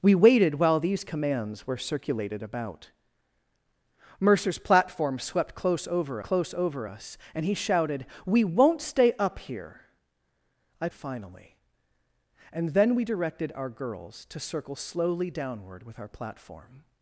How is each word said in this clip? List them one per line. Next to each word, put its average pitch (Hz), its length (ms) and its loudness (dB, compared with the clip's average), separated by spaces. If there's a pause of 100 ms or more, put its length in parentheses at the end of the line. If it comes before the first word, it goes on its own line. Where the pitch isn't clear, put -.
We 196 140 8
waited 190 400 8
while 160 240 4
these 185 240 -2
commands 135 640 -4
were 131 100 -2
circulated 107 640 -4
about. 110 480 -10 (1300)
Mercer's 196 380 4
platform 156 640 2
swept - 360 -4
close 180 320 -2
over 143 340 -4
close 180 320 -2
over 147 340 -4
us, 101 300 -14 (180)
and 156 100 -4
he 196 100 0
shouted: 156 500 0 (200)
"We 226 180 4
won't 247 380 4
stay 240 380 4
up 196 200 -2
here." 92 440 -12 (1000)
I 147 100 -4
finally, 101 640 -12 (960)
and 165 220 -4
then 220 200 4
we 240 100 0
directed 170 480 -4
our 131 180 -8
girls 110 560 -10
to - 140 -14
circle 139 360 -8
slowly 175 540 -4
downward 113 540 -10
with 117 160 -16
our 104 80 -12
platform. 110 760 -16 (180)